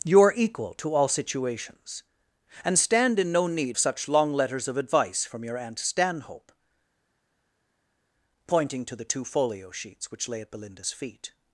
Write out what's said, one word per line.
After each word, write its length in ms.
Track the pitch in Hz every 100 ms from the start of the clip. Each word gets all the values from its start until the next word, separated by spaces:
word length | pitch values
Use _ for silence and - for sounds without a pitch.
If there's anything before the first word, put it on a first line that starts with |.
You 180 | 160 196
are 120 | 202
equal 380 | 233 226 - 101
to 200 | - 156
all 120 | 151 139
situations, 920 | - - 135 127 113 - - - - _ _ _ _ _ -
and 140 | 175 180
stand 400 | - 226 254 214
in 120 | 175
no 140 | 175
need 320 | 175 165 131 117
such 300 | 143 - -
long 260 | 151 151
letters 360 | 139 131 131 127
of 80 | 131
advice 480 | 127 156 101 -
from 180 | - 117
your 140 | 117 123
aunt 220 | 117 113
Stanhope," 760 | - - 180 165 - - _ _ _ _ _ _ _ _ _ _ _ _ _ _ _ _ _ _ _ _ -
pointing 380 | 170 143 131 120
to 100 | 117
the 100 |
two 220 | 113 135 123
folio 440 | 147 127 98 92
sheets 400 | - 107 - -
which 200 | 113 -
lay 100 | 113
at 100 | 107
Belinda's 420 | 107 107 95 95
feet. 400 | - 131 104 - _ _